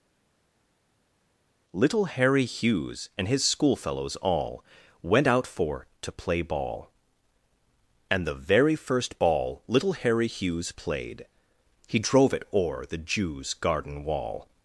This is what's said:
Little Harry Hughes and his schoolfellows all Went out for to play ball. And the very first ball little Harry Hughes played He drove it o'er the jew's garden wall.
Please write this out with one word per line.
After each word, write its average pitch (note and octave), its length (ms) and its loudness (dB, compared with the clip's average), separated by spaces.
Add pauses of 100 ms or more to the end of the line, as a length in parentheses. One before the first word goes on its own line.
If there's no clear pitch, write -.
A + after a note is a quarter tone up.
(1700)
Little E3+ 320 2
Harry C3+ 400 2
Hughes E2 720 -2
and F#2+ 100 -2
his C3+ 160 0
schoolfellows C#2+ 720 0
all C2 460 -2 (400)
Went A#2 240 4
out B2+ 180 2
for D2 420 -4 (140)
to - 100 -10
play E2+ 300 -2
ball. C2+ 500 -6 (1160)
And F2+ 180 0
the D2+ 60 -2
very G2 420 4
first - 440 -4
ball C#2 480 2
little D3+ 260 2
Harry A#2 340 0
Hughes E2+ 440 -4
played B1 560 -8 (600)
He A2+ 120 0
drove C3 340 4
it - 200 -6
o'er D2 320 0
the E2+ 120 -6
jew's D#2+ 560 -4
garden D2 500 -2
wall. B1+ 440 -6 (160)